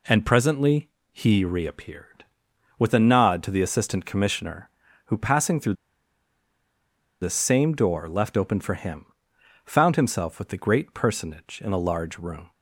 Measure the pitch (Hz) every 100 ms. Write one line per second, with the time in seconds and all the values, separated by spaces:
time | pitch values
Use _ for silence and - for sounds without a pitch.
0 | - 110 107 123 131 139 143 147 - _
1 | _ - 120 101 90 90 80 - - 73
2 | - _ - _ _ _ _ _ 113 120
3 | 113 123 110 87 - 95 90 - - 95
4 | - 101 101 - 87 82 - _ _ _
5 | _ 107 - 143 - 160 117 95 _ _
6 | _ _ _ _ _ _ _ _ _ _
7 | _ _ 87 - - 131 151 147 104 82
8 | 80 87 107 107 95 101 - 90 95 78
9 | - _ _ _ _ _ - - 170 165
10 | 123 - 101 - 104 95 - 113 - -
11 | 120 - 82 - - - 107 95 87 85
12 | 82 - 85 76 80 _